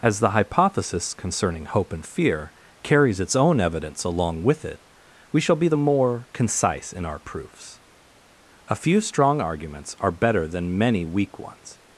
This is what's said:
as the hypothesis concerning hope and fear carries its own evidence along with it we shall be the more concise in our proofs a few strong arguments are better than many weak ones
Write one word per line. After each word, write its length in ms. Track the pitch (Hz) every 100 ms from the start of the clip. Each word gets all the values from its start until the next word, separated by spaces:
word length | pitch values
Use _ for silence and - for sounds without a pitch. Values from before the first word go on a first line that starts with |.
as 180 | 117 104
the 120 | 110
hypothesis 800 | 107 98 - 190 - - 87 -
concerning 520 | - 92 - 98 82
hope 280 | 73 107 92
and 100 | 82
fear 500 | - - 156 78 76 - - _
carries 380 | - 143 139 95
its 160 | 92
own 240 | 131 151 147
evidence 440 | 87 80 78 -
along 400 | 90 85 85 82
with 220 | 101 156
it 180 | 78 73 _ _ - - -
we 80 | 151
shall 160 | -
be 120 | 160 170
the 100 |
more 540 | 151 143 143 127 120 120
concise 600 | - 113 - 98 78 -
in 120 | 90
our 140 | 85 73
proofs 600 | - 80 65 - - - _ _ _ _ _ _ _ - -
a 80 | 110
few 240 | 156 202
strong 400 | 214 - 139 147
arguments 560 | 87 78 78 73 71 -
are 140 | 98
better 340 | 85 117 107 80
than 320 | 87 87 92
many 260 | 117 107
weak 340 | 82 95 101 -
ones 420 | 67 - - - _